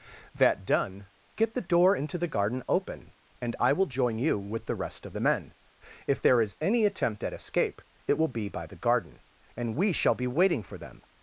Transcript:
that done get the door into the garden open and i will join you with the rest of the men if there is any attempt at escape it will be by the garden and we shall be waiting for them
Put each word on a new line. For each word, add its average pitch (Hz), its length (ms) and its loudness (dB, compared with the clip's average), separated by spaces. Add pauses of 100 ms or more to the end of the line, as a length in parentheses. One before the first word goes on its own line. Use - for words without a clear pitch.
(320)
that 120 320 2
done 101 440 -2 (260)
get 220 180 0
the 254 80 -2
door 175 340 4
into 147 220 -4
the 165 100 -2
garden 113 400 0
open 90 460 -2 (260)
and 120 200 -2
i 123 120 4
will 175 140 2
join 123 320 0
you 120 220 0
with 101 260 -6
the 123 80 -2
rest 90 320 -4
of 92 100 -10
the 104 60 -4
men 113 360 -2 (520)
if 139 140 0
there 127 200 6
is 107 200 -2
any 214 240 2
attempt 117 400 -2
at 90 80 -2
escape - 480 -2 (260)
it 143 100 2
will 156 140 2
be 107 160 -2
by 87 180 -6
the 92 120 -12
garden 92 460 -2 (340)
and 117 180 -2
we 190 160 2
shall 120 240 2
be 123 140 -2
waiting 147 340 2
for 95 160 -12
them 60 240 -14 (200)